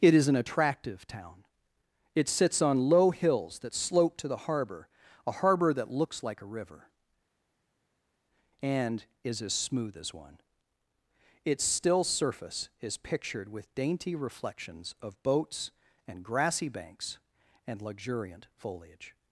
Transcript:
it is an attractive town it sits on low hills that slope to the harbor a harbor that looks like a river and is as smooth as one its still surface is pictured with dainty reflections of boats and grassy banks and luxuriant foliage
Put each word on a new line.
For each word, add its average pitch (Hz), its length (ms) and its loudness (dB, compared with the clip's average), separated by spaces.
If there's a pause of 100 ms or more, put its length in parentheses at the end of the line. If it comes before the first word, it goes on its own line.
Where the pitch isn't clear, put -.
it 170 140 10
is 147 120 6
an 143 80 6
attractive 131 680 -2
town 92 400 -14 (680)
it 151 120 2
sits - 320 2
on 135 300 4
low 180 220 8
hills 123 480 0
that - 160 -12
slope 170 420 2
to - 100 -8
the 127 180 -6
harbor 123 420 -4 (400)
a 120 40 0
harbor 175 400 4
that 131 200 -2
looks 143 320 -2
like 110 180 -8
a 101 60 -14
river 101 420 -12 (1700)
and 127 440 -2 (180)
is 113 180 -6
as 98 120 -6
smooth 113 420 -4
as 82 180 -12
one 73 240 -20 (1080)
its 147 180 0
still 180 400 2
surface - 640 -4 (140)
is 107 160 -8
pictured 110 500 -8
with 104 280 -14
dainty 170 380 -4
reflections 101 880 -10
of - 220 -14
boats - 480 0 (340)
and 90 180 -14
grassy 143 440 -2
banks 92 500 -12 (480)
and 107 160 -8
luxuriant 104 680 -8 (100)
foliage 85 580 -14 (160)